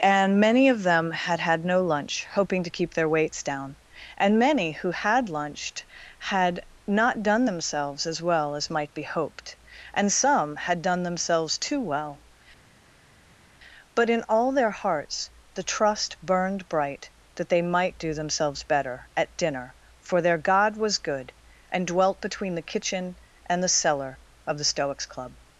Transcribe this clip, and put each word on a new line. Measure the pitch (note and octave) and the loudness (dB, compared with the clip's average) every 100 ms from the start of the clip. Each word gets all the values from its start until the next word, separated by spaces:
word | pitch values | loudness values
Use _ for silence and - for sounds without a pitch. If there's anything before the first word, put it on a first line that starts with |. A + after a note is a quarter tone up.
And | G3 G3 G3 G3+ | 6 6 4 6
many | G#3+ A#3+ C4+ | 6 6 6
of | A#3 | 4
them | F3+ E3+ E3 | 4 4 2
had | E3 F3 E3+ | -4 -2 -2
had | E3+ E3 | 2 0
no | F3 F#3 | 2 2
lunch, | F#3 D3 - - | 2 0 -2 -8
hoping | - - F#3+ F#3 | -4 -2 0 0
to | F3 | -4
keep | - E3+ | -4 -4
their | - D#3+ | 0 2
weights | D#3+ D#3 - | 2 0 -4
down, | - C#3 C#3 C#3+ _ - - - | -6 -6 -10 -14 _ -20 -20 0
and | G3+ A3 | 2 4
many | B3+ D4 E3 | 4 2 0
who | D3+ F#3 | -2 -4
had | E3 G#3 A#3+ A3+ | -2 0 0 0
lunched | D3+ D3 - - - - - - - | -6 -6 -8 -10 -12 -16 -20 -20 -12
had | - G3 F3+ F3 - - - | -4 2 2 0 -12 -14 -2
not | G3+ A#3+ - | 2 2 2
done | G#3 G#3+ | 2 2
themselves | B3+ F3 - D3 C#3+ C#3 | 2 -2 -4 -4 -4 -4
as | E3+ D#3+ | -6 -4
well | E3+ E3 D3 | 0 2 0
as | D3 - | -4 -4
might | D#3+ D3 | -4 -4
be | - | -8
hoped, | D3 F3+ D3+ - - - - - - | -6 -4 -4 -8 -18 -20 -20 -20 -6
and | - G3+ | 0 2
some | - C4+ C4 D3+ | 2 2 2 0
had | D3 - F3 | -4 -4 -2
done | F#3 F3+ | 0 0
themselves | F3 F3 - E3 D#3+ - | -2 -4 0 0 0 -4
too | - C#4+ | -4 -4
well; | G#3 C#3+ D3+ C#3+ - _ - - - - _ _ _ - - - - _ - - - | -2 -4 -6 -12 -20 _ -20 -20 -20 -20 _ _ _ -20 -20 -20 -20 _ -20 -20 -4
but | - A#3 | 0 2
in | A#3 - | 2 2
all | A3 B3 | 2 4
their | C4+ A3+ | 2 2
hearts | - G3+ D#3 - - - - - | 0 -2 -2 -4 -10 -10 -14 -14
the | - | -10
trust | F3+ - G#3+ G#3+ - - | -6 2 2 2 -6 -8
burned | D#3 F#3 F#3 G3 F#3 | -2 0 0 -4 -4
bright | E3 C#3+ C#3 - - - - | -2 -2 -6 -16 -20 -18 -8
that | E3+ | 0
they | F3 | 2
might | F3 F3 F#3 - | 2 0 0 -2
do | E3 | -6
themselves | D#3 D#3 - D3+ C#3+ | -4 -4 -2 -2 -2
better | - D3 C3 B2+ - - | 0 0 0 -8 -8 -4
at | D#3 - | -4 -2
dinner, | E3+ C3+ B2 - - - | -4 -4 -10 -20 -20 -20
for | - F3 | 0 2
their | E3+ E3+ | 2 2
God | E3+ F#3+ G#3+ G#3+ | 2 4 4 0
was | G#3+ G3+ | -2 -2
good, | D#3+ C3+ B2 - - - - | -4 -6 -8 -20 -20 -20 -6
and | F#3 F3+ | -4 0
dwelt | F3 F#3+ F#3+ | 2 2 2
between | G#3 - G3 E3+ | -8 -6 -6 -6
the | - | -6
kitchen | G#3+ - F#3+ F3+ F3+ - - - | -6 -4 -6 -8 -12 -20 -20 -4
and | F3+ | 0
the | F3+ | 2
cellar | - E3 C#3+ C3+ C3 - - | 2 2 0 -4 -12 -20 -12
of | - D3 | -6 -4
the | C#3+ | -2
Stoics' | - C#3+ C3+ - | -2 -4 -4 -10
Club. | - B2+ - - | -10 -12 -14 -20